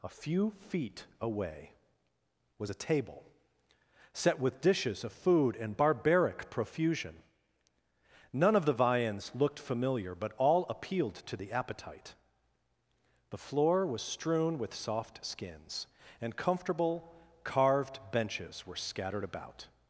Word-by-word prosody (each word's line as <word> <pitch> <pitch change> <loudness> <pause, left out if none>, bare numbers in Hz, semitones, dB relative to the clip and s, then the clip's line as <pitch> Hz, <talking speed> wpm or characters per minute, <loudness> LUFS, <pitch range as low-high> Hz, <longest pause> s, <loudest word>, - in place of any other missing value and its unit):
A - - -8
few 190 +8 -1
feet 195 - -6
away 105 -8 -5 0.8
was 105 - -5
a 100 - -5
table 155 -4 -2 0.9
set - - +3
with 130 0 -1
dishes 190 +3 +3
of - - -7
food 155 - +4
in 110 -2 -6
barbaric 155 - +4
profusion. 160 - -2 1.1
None 185 +12 +5
of 200 - +5
the 150 - +5
viands 120 -4 +2
looked 145 +3 +1
familiar 125 -8 -2
but 105 +4 -6
all 155 +7 +5
appealed 175 - -2
to - - -9
the - - -10
appetite. - - -6 1.2
The - - -8
floor 165 +7 +3
was - - -3
strewn 160 0 0
with - - -5
soft 115 0 -5
skins, 80 -7 -7 0.3
and 115 -1 -5
comfortable, 170 -2 0 0.3
carved 135 0 +3
benches 115 -4 -3
were - - -12
scattered 100 +1 -4
about. 60 -10 -10
135 Hz, 125 wpm, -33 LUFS, 110-165 Hz, 1.2 s, None